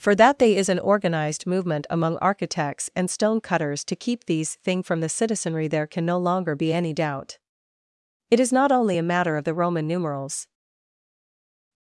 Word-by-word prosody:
For 205 0 +4
that 235 +7 +7
they 225 -6 +6
is 195 - +2
an 185 -2 +2
organized 165 -7 0
movement 180 -5 -2
among 165 -1 -1
architects 175 -6 -2
and 180 +1 0
stone 215 +4 +1
cutters 155 -8 -2
to 190 - -5
keep 245 +6 -5
these 160 -3 -2
thing 185 -1 -2
from 175 -2 -3
the 160 - -2
citizenry 170 -5 -1
there 155 -1 -1
can 170 +2 -4
no 175 +1 +1
longer 180 -2 0
be 160 +2 -1
any 170 -1 -1
doubt. 150 -3 -4 0.9
It 235 - +7
is 255 -1 +3
not 265 +2 +4
only 225 -8 +3
a 165 - 0
matter 175 -2 +1
of 150 - -4
the 165 - -1
Roman 175 -1 -1
numerals. 155 -4 -4
175 Hz, 180 wpm, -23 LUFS, 160-195 Hz, 0.9 s, that